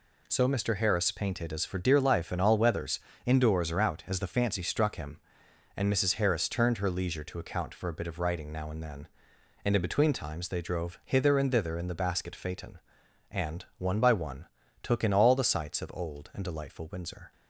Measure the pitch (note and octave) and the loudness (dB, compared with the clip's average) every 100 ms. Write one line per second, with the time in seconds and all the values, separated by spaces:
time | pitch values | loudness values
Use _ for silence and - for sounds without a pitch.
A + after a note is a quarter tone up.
0 | _ _ _ - B2+ C3 - G2 A2 F2+ | _ _ _ 0 2 2 0 2 4 4
1 | - - G2+ F2+ E2 D#2+ - F#2+ B2 C#3+ | 0 -2 -2 -2 -4 -4 -4 -2 4 4
2 | C3+ G#2+ - F2+ G2 A2 A#2 G2 C#2 - | 6 2 2 2 4 6 4 2 -4 -8
3 | - - - B2+ B2 F#2 E2 E2+ G#2 D#2 | -10 -8 2 4 6 4 2 2 0 -2
4 | - F#2 F#2+ - A#2+ F#2+ F2 - G#2+ - | -6 -4 -2 -2 -2 -2 -4 0 0 0
5 | C#2+ C#2+ _ _ _ _ _ - G2+ G2+ | -10 -10 _ _ _ _ _ -2 0 0
6 | F#2+ - G#2 E2 - - A#2+ G#2 G2 F2+ | -2 0 0 2 -2 2 2 2 0 0
7 | F#2 E2 D2 E2+ - F#2 D#2+ - F2+ D#2+ | -2 -4 -8 -8 -6 -4 -6 -6 -6 -4
8 | E2+ D#2+ F2 E2+ D2+ D#2 D#2 D#2 D#2 C#2+ | -6 -2 -2 -2 -4 -6 -6 -6 -8 -10
9 | D2 _ _ _ _ _ G2+ G2+ F2 - | -14 _ _ _ _ _ 0 2 2 2
10 | D#3 C3+ D2+ D#2+ F2 F2+ E2+ F2 E2+ - | 2 2 -4 -8 -4 -6 -2 -2 -2 -8
11 | - C3 C#3+ C#3 C#3 B2 E2+ E2 F2+ F2+ | 0 2 4 2 2 2 0 -2 -4 -2
12 | F2+ F2+ - - F#2 F#2 - - _ _ | -2 -2 -6 -8 -6 -6 -10 -18 _ _
13 | _ _ _ G2 D#2 E2 - _ F#2 G2+ | _ _ _ -4 -2 -4 -10 _ -2 4
14 | B2 G#2 D2+ C2+ D#2+ _ _ _ - A#2+ | 4 4 -2 -8 -14 _ _ _ -2 0
15 | G#2+ G2 A2+ C3 B2+ E2+ D2+ - D#2+ - | 4 6 6 6 2 -2 -4 -6 -8 -6
16 | E2+ C#2+ D2 - F2+ D#2+ D2 - E2 F#2+ | -6 -8 -10 -8 -6 -6 -8 -10 -8 -8
17 | F2 - F2 _ | -8 -12 -18 _